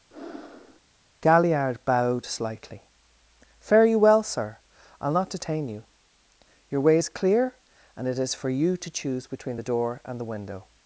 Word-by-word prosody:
Galliard 155 -7 +3
bowed 125 -1 +1
slightly. 110 -1 -8 0.7
"Fare 220 +1 +6
you 225 0 +3
well, 215 +1 +7
sir. 115 - -6 0.4
I'll 145 +1 -2
not 185 +3 0
detain 155 -6 -5
you. 105 0 -12 0.8
Your 140 - -2
way 155 +3 +6
is 165 - +1
clear, 240 +7 +1 0.4
and 130 - -8
it 130 0 -3
is 130 -1 -1
for 135 - -6
you 160 +8 0
to 175 -1 -11
choose 130 -5 -5
between 130 -2 -9
the 115 - -8
door 120 +1 -3
and 125 -2 -10
the 120 - -7
window." 100 -4 -11
135 Hz, 155 wpm, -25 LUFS, 120-175 Hz, 0.8 s, well